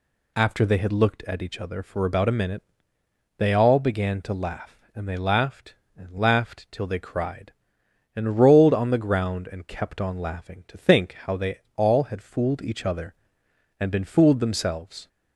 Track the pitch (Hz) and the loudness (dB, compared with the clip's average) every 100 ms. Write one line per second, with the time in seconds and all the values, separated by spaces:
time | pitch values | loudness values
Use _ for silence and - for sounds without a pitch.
0 | _ _ _ 110 110 - 107 101 101 104 | _ _ _ -2 -2 2 2 2 0 2
1 | 107 - - 92 92 - 90 95 - 101 | 2 0 -12 -8 -10 -10 -10 -10 -8 -4
2 | 92 92 101 120 92 101 _ _ _ _ | -2 0 0 0 -4 -6 _ _ _ _
3 | _ _ _ _ 104 101 117 139 135 107 | _ _ _ _ 0 4 4 4 0 -2
4 | 101 98 - 95 87 - - _ _ 110 | -4 -4 -6 -6 -6 -8 -18 _ _ -12
5 | 98 92 95 104 135 - - _ _ - | -8 -4 0 0 0 -8 -20 _ _ -20
6 | 92 90 113 117 113 - - - 95 92 | -16 0 2 2 -2 -14 -18 -10 -6 -6
7 | - 90 82 90 - _ _ _ _ _ | -6 -6 -6 -10 -20 _ _ _ _ _
8 | _ - 110 107 131 151 156 117 120 123 | _ -6 -4 4 8 8 8 4 0 -2
9 | 104 95 92 90 90 95 - - 104 - | 0 0 0 -6 -10 -14 -14 -8 -8 -6
10 | 95 90 85 85 - 92 - - - 147 | -6 -6 -8 -8 -14 -20 -20 -4 2 2
11 | 90 - - 95 95 - _ - 107 123 | 2 -12 -8 -4 -4 -8 _ -2 2 2
12 | 139 101 - - 123 139 - 113 - 85 | 0 -8 -8 -2 -2 -2 -6 -6 -6 -6
13 | 82 _ _ _ _ _ _ _ 98 98 | -10 _ _ _ _ _ _ _ -4 -4
14 | 98 - 156 131 113 104 92 82 82 - | 0 4 4 4 0 -2 -4 -6 -12 -20
15 | - _ _ | -20 _ _